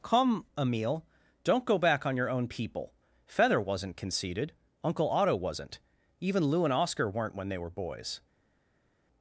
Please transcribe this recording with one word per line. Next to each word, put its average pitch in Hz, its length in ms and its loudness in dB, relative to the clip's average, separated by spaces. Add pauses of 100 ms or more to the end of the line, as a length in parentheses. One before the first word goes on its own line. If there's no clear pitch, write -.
"Come, 233 540 4
Emil, 123 500 0 (360)
don't 240 240 2
go 214 120 4
back 156 280 4
on 131 100 0
your 123 140 0
own 123 180 0
people. - 460 -6 (320)
Feather 208 340 4
wasn't 95 360 -4
conceited, 98 560 -4 (320)
Uncle 160 240 0
Otto 175 260 2
wasn't. 82 460 -6 (400)
Even 185 240 0
Lou 160 200 2
and 143 80 2
Oscar 143 360 0
weren't 107 260 -4
when 98 140 -6
they 95 100 -4
were 85 120 -6
boys." 87 500 -8 (1000)